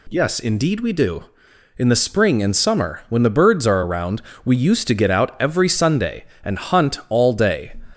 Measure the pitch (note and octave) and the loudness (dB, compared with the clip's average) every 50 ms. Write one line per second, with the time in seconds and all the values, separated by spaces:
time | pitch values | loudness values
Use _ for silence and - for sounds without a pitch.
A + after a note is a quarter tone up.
0 | _ - - F3 D#3+ G#2+ - - - A#2 G#2+ G#2 C3 F3 G#3 G#3+ A#3+ A#3 G3+ E3 | _ -6 -2 -2 -2 0 -2 -4 -4 -2 -2 0 0 -2 -2 -2 -4 -4 0 0
1 | B2+ F#2 E2 - - - _ _ _ _ _ _ _ _ _ - B2 B2 A#2+ - | 0 0 -2 -8 -12 -16 _ _ _ _ _ _ _ _ _ -2 2 2 2 2
2 | - - - F#3+ A3 G#3 C#3+ G#2+ G2+ G2+ G2 - - A3 A3+ F3+ G2+ D#2 D2+ - | 0 -2 0 2 2 2 2 0 0 0 -2 0 0 0 0 0 -2 -4 -8 -14
3 | - - A2+ A#2 A#2+ A#2 G#2 C#3+ F3 A3 A3+ E3 A#2+ A2 G2 F#2 F2 F2 F2 F2 | -10 -4 0 2 2 2 4 4 4 4 4 2 2 2 2 2 0 -2 -4 -4
4 | F2 F2+ G2+ A2+ - - - - - B2+ B2+ B2+ B2 F3 A#3 - - - A#2+ G2+ | -4 -4 -6 -6 -8 -14 -20 -8 -2 0 0 2 2 0 0 0 0 -2 0 2
5 | G#2+ F#2+ F#2 G2 B2 - - - B2 D3 D#3 F3+ F#3 F3+ - - E3+ D#3+ D#3 C3 | 2 2 2 2 0 -2 -2 -4 -4 -2 0 0 0 0 0 0 2 2 2 0
6 | - D2 - - - - - - - - G2 - - - - F3+ D#3 C3+ - - | -2 -4 -6 -10 -18 -20 -20 -10 -6 -6 -6 -6 -4 0 0 2 2 0 -2 -8
7 | - _ G#2+ A#2+ B2 B2+ A#2 G#2+ A2 G2 D#2+ C#2+ D2+ - - - - - - | -8 _ 0 2 2 2 2 2 0 0 0 -4 -8 -12 -14 -16 -16 -16 -18